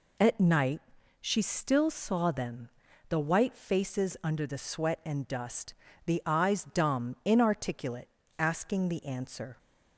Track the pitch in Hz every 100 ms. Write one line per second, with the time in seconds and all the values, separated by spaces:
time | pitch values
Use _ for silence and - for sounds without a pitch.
0 | _ _ 220 226 180 160 135 156 _ -
1 | _ _ - 226 196 - - 277 311 -
2 | - 180 175 131 120 120 117 _ _ -
3 | _ 165 147 185 269 - - 190 196 -
4 | 190 - 160 156 147 139 - - 160 165
5 | 156 143 131 127 123 - - - - -
6 | - 165 - 156 185 202 143 - 156 131
7 | 120 - 190 233 226 208 - 156 135 120
8 | - _ _ - 160 165 - 196 180 165
9 | 143 127 127 - 127 120 _ _ _